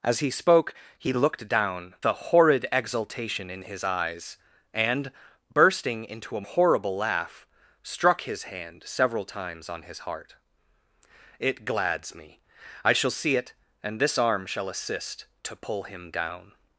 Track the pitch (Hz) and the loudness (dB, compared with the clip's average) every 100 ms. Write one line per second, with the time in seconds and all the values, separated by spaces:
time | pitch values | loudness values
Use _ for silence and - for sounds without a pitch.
0 | 113 120 143 - - 170 - - - _ | 0 0 0 2 6 6 6 -12 -20 _
1 | 131 123 147 - 107 113 101 90 90 - | -2 2 2 2 0 2 2 -4 -10 -2
2 | 113 - - 170 160 135 - 131 110 117 | 0 0 4 6 8 6 2 -2 0 -4
3 | 107 - 113 - 92 92 92 95 95 92 | -4 -6 -6 -6 -8 -10 -10 -6 -2 0
4 | 82 85 - - _ _ _ - 113 131 | -2 -4 -12 -18 _ _ _ -2 0 0
5 | 139 - - _ _ - 175 - 135 113 | -4 -12 -20 _ _ 6 6 4 -4 -6
6 | 113 110 - 110 98 - 180 123 98 95 | -8 -12 -8 -8 -2 2 4 4 0 -2
7 | 107 87 85 - _ _ _ _ - - | 0 -2 -4 -12 _ _ _ _ -16 2
8 | 175 175 - 101 - 92 85 85 - - | 4 4 -4 -8 -8 -12 -12 -14 -10 0
9 | 131 113 95 104 90 82 82 85 80 - | 2 0 -6 -8 -8 -8 -10 -10 -10 -12
10 | - 80 76 - _ _ _ _ _ _ | -8 -8 -10 -20 _ _ _ _ _ _
11 | _ - - _ 131 127 107 110 90 80 | _ -20 -20 _ -4 -4 -4 0 0 -2
12 | - 85 78 - _ _ - - 110 120 | -6 -16 -18 -20 _ _ -20 0 2 4
13 | 131 - 151 131 - _ _ _ - 110 | 0 -2 0 0 -2 _ _ _ -8 -2
14 | 147 - 117 101 95 - 95 95 - 95 | 0 2 2 2 -2 -6 -6 -6 -6 -6
15 | - - - _ - 110 - 104 98 95 | -6 -14 -18 _ -12 -10 -6 -6 -6 -12
16 | 87 85 82 90 95 _ _ | -8 -6 -6 -8 -16 _ _